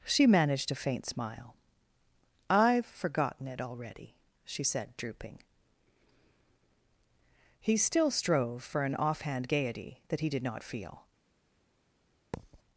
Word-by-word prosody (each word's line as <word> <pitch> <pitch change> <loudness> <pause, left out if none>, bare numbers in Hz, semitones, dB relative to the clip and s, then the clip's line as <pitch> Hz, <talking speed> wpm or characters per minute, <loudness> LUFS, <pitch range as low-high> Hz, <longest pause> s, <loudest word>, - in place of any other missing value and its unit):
She 285 -2 +6
managed 150 - +5
a 140 - -5
faint 130 -3 -3
smile. 120 0 -7 0.9
"I've 230 +4 +6
forgotten 145 -7 -3
it 130 -1 -8
already," 120 -3 -11 0.3
she - - -6
said, - - -1
drooping. - - -10 2.2
He 220 0 +2
still 315 +8 +4
strove 130 - +1
for 145 +1 -3
an 135 -1 -1
offhand 145 -4 -2
gaiety 130 -4 -2
that 155 -2 -3
he 155 - 0
did 135 -3 -3
not 125 -4 -6
feel. - - -11
140 Hz, 115 wpm, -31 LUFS, 125-170 Hz, 2.2 s, She